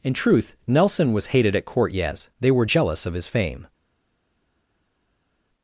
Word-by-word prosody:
In 130 - -2
truth, 115 -3 +1
Nelson 150 - +3
was 105 - 0
hated 115 -6 +2
at - - -2
Court; - - -1
yes - - -4
they 130 +1 +2
were 125 -3 +2
jealous 150 - +1
of 90 - -6
his 90 -1 -2
fame. 60 - -4
120 Hz, 150 wpm, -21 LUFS, 105-130 Hz, -, Nelson